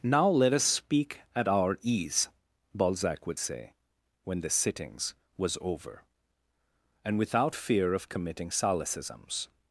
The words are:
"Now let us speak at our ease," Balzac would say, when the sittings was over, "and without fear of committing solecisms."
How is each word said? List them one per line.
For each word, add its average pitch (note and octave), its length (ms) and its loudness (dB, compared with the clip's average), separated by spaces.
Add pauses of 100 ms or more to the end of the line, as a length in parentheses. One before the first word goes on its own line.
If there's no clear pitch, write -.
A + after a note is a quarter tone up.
"Now D3 260 4
let C3 240 6
us C#3+ 100 2
speak - 580 0 (140)
at A#2 120 2
our G2 340 4
ease," G2 480 0 (440)
Balzac F#2+ 540 0
would E2 120 -6
say, A#1 360 -10 (500)
when F2+ 180 -4
the D#2+ 80 -6
sittings - 640 -4 (240)
was F#2 240 -2
over, D#2+ 420 -6 (1000)
"and G#2+ 140 0
without A#2+ 380 0
fear F#2+ 400 2
of - 140 -4
committing F2 420 -6
solecisms." - 1000 -4 (220)